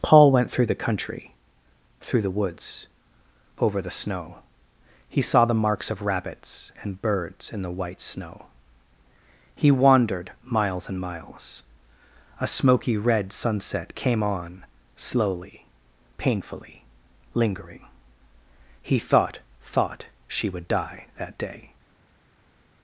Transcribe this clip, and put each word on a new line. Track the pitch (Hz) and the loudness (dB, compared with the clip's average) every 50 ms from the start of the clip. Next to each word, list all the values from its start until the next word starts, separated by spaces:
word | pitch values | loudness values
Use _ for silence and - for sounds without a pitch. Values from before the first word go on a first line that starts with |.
| - | 6
Paul | - 156 151 151 143 | 8 10 10 10 10
went | 131 123 123 - | 8 4 2 2
through | - - 123 | 0 0 2
the | 110 101 | 2 0
country, | - - - 110 98 - - - - - - _ _ _ _ _ _ _ _ _ _ _ _ _ _ | -2 -2 -2 -2 -2 -4 -8 -8 -12 -12 -16 _ _ _ _ _ _ _ _ _ _ _ _ _ _
through | - - - 117 101 | -6 0 0 0 0
the | 95 | 0
woods, | 92 104 101 90 85 - - - - - - - _ _ _ _ _ _ _ _ _ _ _ _ _ - | -2 0 -2 -2 -4 -8 -10 -10 -8 -10 -12 -18 _ _ _ _ _ _ _ _ _ _ _ _ _ 0
over | 123 107 101 101 | 0 0 0 -2
the | 90 92 | -4 -4
snow. | - - - 107 98 90 82 82 87 - - _ _ _ _ _ _ _ _ _ - _ _ _ | -6 -6 -4 -4 -4 -6 -8 -10 -16 -20 -20 _ _ _ _ _ _ _ _ _ -20 _ _ _
He | - 147 | -2 0
saw | 127 - - 127 117 | 0 4 6 6 6
the | 117 117 | 6 4
marks | 110 107 107 107 - - - | 2 2 2 0 0 -2 -4
of | 110 - | -4 -2
rabbits | 101 104 98 92 - 92 - _ - - - - - - - - | -2 -2 -2 -2 -4 -8 -12 _ -12 -12 -10 -10 -12 -14 -16 -8
and | - 104 95 92 | -8 -8 -8 -4
birds | - 107 104 95 85 - - _ - - | -2 -2 -2 -2 -2 -6 -10 _ -12 -10
in | 120 104 | -8 -6
the | 95 90 | -6 -6
white | 87 92 90 87 92 - | -4 -6 -6 -6 -6 -6
snow. | - - - 104 90 82 - - - - _ - _ _ _ _ _ _ _ _ _ _ _ _ _ _ _ _ _ _ _ | -6 -6 -6 -6 -8 -12 -14 -18 -20 -20 _ -20 _ _ _ _ _ _ _ _ _ _ _ _ _ _ _ _ _ _ _
He | - 160 143 | 2 4 4
wandered | 139 127 131 135 131 127 120 104 101 90 87 - - _ - | 6 6 6 6 6 6 4 2 -2 -6 -6 -12 -18 _ -10
miles | - 113 110 104 98 92 90 - - | -2 -2 0 0 0 -2 -6 -6 -6
and | 95 92 | -6 -6
miles. | 92 90 87 85 82 - - - - - - - - - - _ _ _ - _ - _ _ - - _ - - | -6 -6 -8 -10 -12 -16 -16 -12 -10 -8 -10 -10 -12 -16 -20 _ _ _ -20 _ -20 _ _ -20 -20 _ -8 -6
A | 127 | -4
smoky | - - - - 131 127 123 - 127 113 | -2 0 2 4 4 4 4 2 -2 -2
red | 104 104 120 113 110 98 95 | 0 2 2 2 2 0 -2
sunset | - - - 120 110 101 - - - 90 82 - - | -2 0 0 0 0 0 0 -2 -2 -4 -6 -8 -12
came | - - 127 120 110 | -4 -2 0 0 2
on | 107 104 101 90 87 85 90 95 - - _ - _ _ _ | 0 0 -2 -4 -6 -10 -14 -16 -20 -20 _ -20 _ _ _
slowly, | - - - - 123 110 98 92 87 90 98 - - - _ _ _ _ _ _ _ _ _ _ | -10 -8 -2 0 2 2 2 0 -4 -8 -14 -18 -20 -20 _ _ _ _ _ _ _ _ _ _
painfully, | - - 139 113 101 - - - - - - - - _ - - - _ _ _ _ _ - - | -2 -2 0 0 0 -4 -6 -12 -12 -12 -18 -20 -20 _ -20 -20 -20 _ _ _ _ _ -4 0
lingering. | 117 117 107 95 - 80 85 85 - - - - - _ - - _ - _ _ - _ _ - - - - - - | 2 2 2 0 -4 -10 -14 -16 -18 -20 -20 -20 -20 _ -20 -20 _ -20 _ _ -20 _ _ -20 -20 -20 -20 -20 -20
He | - - 135 117 | -2 0 0 0
thought | - - 143 117 92 - - - - _ - - | 2 4 4 4 4 2 -6 -14 -20 _ -20 -20
thought | - - - 131 107 - - - - - _ _ _ - | -20 -2 0 0 0 0 -4 -12 -18 -20 _ _ _ -10
she | - - - 98 | -6 -4 -4 -4
would | 90 87 87 - | -4 -6 -4 -2
die | 110 95 85 80 - - - - _ - | -2 -2 -2 -6 -12 -16 -20 -20 _ -12
that | 95 90 - | -12 -10 -8
day. | - - 95 - - - - _ _ _ _ _ _ _ _ _ _ _ _ _ _ _ _ _ _ _ _ _ _ | -10 -10 -8 -10 -16 -20 -20 _ _ _ _ _ _ _ _ _ _ _ _ _ _ _ _ _ _ _ _ _ _